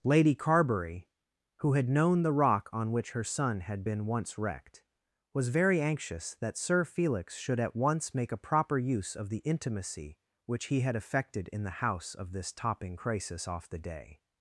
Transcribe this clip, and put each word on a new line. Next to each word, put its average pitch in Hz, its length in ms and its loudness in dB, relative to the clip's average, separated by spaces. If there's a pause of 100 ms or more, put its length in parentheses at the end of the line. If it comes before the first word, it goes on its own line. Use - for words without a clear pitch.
Lady 151 300 8
Carbury, 110 720 2 (500)
who 147 160 2
had 135 140 4
known 165 360 4
the 160 100 2
rock 131 400 4
on 110 180 -2
which 117 200 -2
her 117 120 -4
son 120 360 -2
had 98 260 -6
been 107 220 -2
once 113 320 -4
wrecked, 101 440 -6 (520)
was 127 160 0
very 170 320 2
anxious 143 580 -4
that 110 160 -4
Sir 175 300 0
Felix 139 500 0
should 123 240 -2
at 113 160 -2
once 147 380 0
make 123 180 -2
a 110 60 -4
proper 156 400 2
use 123 360 0
of 101 140 -8
the 107 120 -4
intimacy 101 800 -4 (280)
which 120 220 -4
he 139 120 2
had 127 160 0
effected 107 540 -4
in 104 140 -4
the 98 60 -4
house 98 440 -4
of 90 180 -10
this 95 220 -6
topping 98 420 -4
Croesus 95 560 -6
off 87 220 -8
the 87 80 -8
day. 80 420 -12 (200)